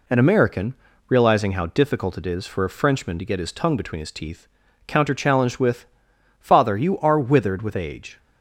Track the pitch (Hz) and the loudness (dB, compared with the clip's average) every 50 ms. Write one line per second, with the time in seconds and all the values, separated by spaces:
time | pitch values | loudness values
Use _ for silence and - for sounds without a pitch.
0 | _ _ 127 120 123 160 208 208 127 101 - 95 95 117 131 _ _ _ _ _ | _ _ 2 4 4 4 4 4 2 2 0 -6 -6 -6 -8 _ _ _ _ _
1 | _ _ 131 123 120 113 110 104 104 98 92 92 85 82 _ - 143 - 131 113 | _ _ 2 4 4 4 4 2 0 -2 -2 -2 -4 -2 _ 0 0 0 -2 -4
2 | - 92 - - 82 92 87 90 104 - - - 95 92 - - - 143 139 135 | -4 -8 -8 -6 -8 -6 -6 -6 -8 -8 -4 -4 -4 -4 -4 -2 0 0 0 0
3 | - - 87 85 95 92 104 90 85 - - - - 170 151 117 - - - 80 | -4 -8 -8 -8 -6 -6 -6 -6 -6 -8 -6 -4 -2 -2 -2 -2 -4 -8 -8 -10
4 | 76 - _ - 80 78 82 - _ _ _ _ _ _ _ _ _ - - 156 | -10 -12 _ -12 -12 -12 -12 -14 _ _ _ _ _ _ _ _ _ -4 -2 0
5 | 147 139 135 - - 143 135 131 127 123 - - 131 120 117 - - _ _ _ | 0 0 -2 -2 0 0 2 2 2 0 0 0 0 0 0 -2 -12 _ _ _
6 | _ _ _ _ _ _ _ _ _ - 185 156 131 117 98 101 139 185 196 - | _ _ _ _ _ _ _ _ _ 4 4 4 6 2 0 -2 -2 -2 -2 0
7 | 156 151 151 156 131 113 147 135 101 101 95 92 110 107 - 101 85 73 67 62 | 0 2 2 2 2 4 2 2 4 2 -4 -4 -6 -6 -6 -6 -6 -6 -10 -12
8 | - - - _ _ _ _ _ | -16 -20 -20 _ _ _ _ _